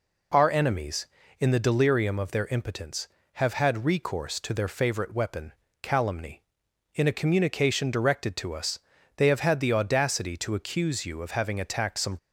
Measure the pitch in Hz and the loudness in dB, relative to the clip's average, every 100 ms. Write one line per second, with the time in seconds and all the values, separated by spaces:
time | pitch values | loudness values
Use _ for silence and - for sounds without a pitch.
0 | _ _ _ 143 151 151 147 92 73 - | _ _ _ 4 6 4 2 0 -4 -8
1 | - _ - _ 131 127 120 117 139 127 | -10 _ -20 _ 2 4 4 4 4 4
2 | 104 98 95 110 104 120 104 - 78 - | 2 0 -2 -2 0 -2 -4 -10 -10 -10
3 | - _ _ - 127 - 143 110 127 180 | -12 _ _ -2 -2 2 2 2 0 0
4 | - 92 73 - - 110 101 - 123 107 | -2 -6 -6 -8 -4 -2 -4 0 0 0
5 | 101 113 110 82 78 _ _ _ - 135 | -4 -2 -4 -6 -12 _ _ _ -2 0
6 | 113 85 80 73 _ _ _ _ _ - | 0 -4 -10 -16 _ _ _ _ _ 0
7 | 151 - 156 185 170 - 143 - 135 120 | 0 2 2 2 0 2 0 2 -2 0
8 | 127 139 113 92 92 78 - - _ _ | 0 0 -4 -6 -8 -6 -8 -8 _ _
9 | _ - 143 139 165 147 131 110 104 131 | _ 2 4 4 2 2 2 2 2 2
10 | 143 - 90 85 - 104 - 175 170 131 | 2 -2 -4 -6 -4 -4 -2 -2 -2 -2
11 | 95 78 87 117 107 101 95 - 107 - | -6 -8 -4 -4 -2 -4 -4 -2 -2 -4
12 | - 95 _ | -6 -6 _